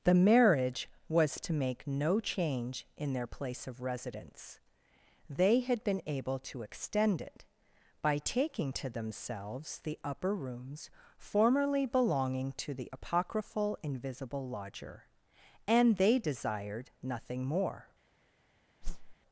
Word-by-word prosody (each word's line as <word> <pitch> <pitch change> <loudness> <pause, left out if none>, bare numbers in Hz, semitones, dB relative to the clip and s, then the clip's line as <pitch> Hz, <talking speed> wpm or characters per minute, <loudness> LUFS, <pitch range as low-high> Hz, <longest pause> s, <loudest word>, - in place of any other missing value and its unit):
The 180 - +6
marriage 180 - +6 0.2
was 160 -2 +3
to 170 - -2
make 130 -4 -2
no 150 +8 +2
change 130 - -2
in 145 -2 -3
their 125 -2 -2
place 125 +1 -7
of 125 -1 -10
residence; 125 -1 -7 0.7
they 190 - +5
had 245 -3 0
been 195 -2 0
able 135 -2 -2
to 125 -2 -9
extend 210 - 0
it, - - -13 0.6
by 150 -1 +3
taking 245 - -1
to 135 - -4
themselves 115 +3 -7
the 155 0 -5
upper 185 +8 -2
rooms 130 -3 -8 0.3
formerly 275 +6 +3
belonging 135 - +1
to 145 - -5
the 125 -2 -8
apocryphal 210 +8 -1
invisible 135 -1 -5
lodger, 100 -5 -10 0.6
and 230 -1 +6
they 205 +6 +6
desired 110 - -4
nothing 125 0 -5
more. 175 +8 -2
145 Hz, 120 wpm, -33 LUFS, 130-200 Hz, 0.7 s, The